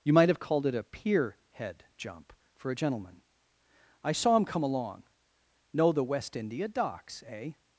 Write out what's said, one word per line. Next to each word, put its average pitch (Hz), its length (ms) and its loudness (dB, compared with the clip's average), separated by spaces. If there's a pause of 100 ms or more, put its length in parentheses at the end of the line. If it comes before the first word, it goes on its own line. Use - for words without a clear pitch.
You 147 100 4
might 165 160 8
have 175 100 0
called 143 260 -2
it 131 100 2
a 110 80 -4
pier 156 540 -2 (140)
head 95 340 -10 (100)
jump 85 360 -14 (240)
for - 140 -6
a 127 60 -4
gentleman. 107 460 -4 (800)
I 147 100 -2
saw 233 240 4
him 214 80 6
come 170 180 -2
along. 131 420 -4 (680)
Know 165 200 4
the 147 120 2
West 131 320 -4
India 120 320 -6
Docks, 175 580 -6
eh?" 117 260 -10 (280)